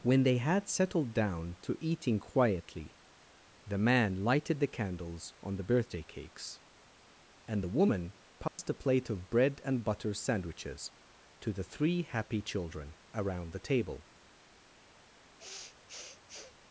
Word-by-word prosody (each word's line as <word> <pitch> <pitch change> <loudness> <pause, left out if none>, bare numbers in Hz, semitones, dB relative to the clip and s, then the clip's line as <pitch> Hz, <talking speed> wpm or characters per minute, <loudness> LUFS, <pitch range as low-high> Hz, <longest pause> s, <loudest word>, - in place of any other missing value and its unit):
When 130 +2 +7
they 130 -1 +6
had 180 +11 +2
settled 170 - +2
down 90 -6 -1
to - - -3
eating 160 -9 0
quietly, 90 - +1 0.7
the 100 -1 -2
Man 110 -2 +5
lighted 135 - +2
the 145 - +4
candles 90 - -6
on 100 -1 -4
the 95 - -5
birthday 120 -4 +1
cakes - - -11 0.9
and 105 -3 -1
the 90 - -4
Woman 100 - +3 0.3
passed - - -6
a - - +2
plate 130 -2 +2
of 95 -5 -5
bread 135 +4 +4
and 130 -3 +1
butter 105 0 -1
sandwiches 100 -6 -3 0.5
to - - -2
the 95 -2 -5
three 170 - +1
happy 110 -8 -3
children 80 -7 -6 0.2
around 95 -6 -3
the 95 +2 -9
table. 130 -5 0
110 Hz, 130 wpm, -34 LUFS, 95-130 Hz, 0.9 s, When